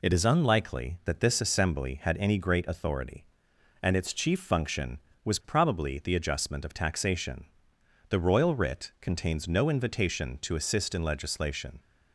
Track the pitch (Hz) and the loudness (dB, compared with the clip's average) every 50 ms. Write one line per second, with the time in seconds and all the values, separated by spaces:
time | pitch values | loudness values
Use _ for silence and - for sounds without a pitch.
0 | - 95 90 87 90 113 135 175 156 120 110 110 - - - 62 62 65 85 - | 4 4 2 4 4 4 4 4 4 4 4 4 2 -2 -8 -6 -6 -6 -8 -6
1 | _ - 85 - - 120 - - - - - - 95 90 78 69 65 65 65 67 | _ -4 -2 2 2 2 2 2 -2 0 2 2 2 2 2 0 -4 -4 -6 -4
2 | - 85 82 - 101 101 104 98 87 92 87 87 85 - 82 - - 80 71 65 | -2 -2 0 0 2 2 2 2 2 2 2 2 0 -2 -6 -4 -2 -2 -2 -2
3 | 65 - - - - - _ _ _ _ _ _ _ _ _ _ - 90 92 95 | -6 -8 -12 -18 -20 -20 _ _ _ _ _ _ _ _ _ _ 0 2 2 2
4 | 90 - - - - 160 180 185 - - - 82 78 - - - 69 60 62 - | 0 -2 -6 -2 0 0 0 0 2 0 2 2 2 -2 -4 -4 -4 -6 -8 -12
5 | _ _ _ _ _ 107 104 - _ - - 151 170 156 107 82 76 69 67 69 | _ _ _ _ _ -2 -2 -2 _ 0 2 2 2 2 2 -2 -4 -4 -4 -4
6 | - 87 90 87 78 - 73 73 - - 73 71 69 73 - - 82 78 - - | -2 0 0 0 0 0 -2 -2 -4 -6 -6 -8 -8 -8 -6 -4 -4 -2 -2 -2
7 | - 98 92 85 - - 64 65 - _ _ _ _ _ _ _ _ _ _ _ | -2 -2 -2 -2 -4 -8 -10 -12 -14 _ _ _ _ _ _ _ _ _ _ _
8 | _ _ - 95 85 90 92 117 160 175 156 123 90 64 67 - - - _ _ | _ _ -2 2 4 6 6 6 6 4 2 0 0 -2 -2 -6 -12 -18 _ _
9 | - - 87 - - 82 80 76 - 87 82 95 135 160 151 131 - - - - | -4 -4 -4 0 0 0 0 0 0 0 2 2 2 2 2 0 -2 -2 0 0
10 | 98 82 - - 78 62 65 73 - - 87 76 - - - 104 - - - 90 | 0 0 0 -4 -6 -6 -6 -10 -6 -4 -4 -2 -2 0 -2 -2 -2 -2 -2 -2
11 | 82 80 73 67 - - - - 80 73 71 - - 64 62 - _ _ _ _ | 0 0 -2 -2 -4 -8 -4 -4 -4 -4 -4 -6 -10 -10 -14 -18 _ _ _ _
12 | _ _ | _ _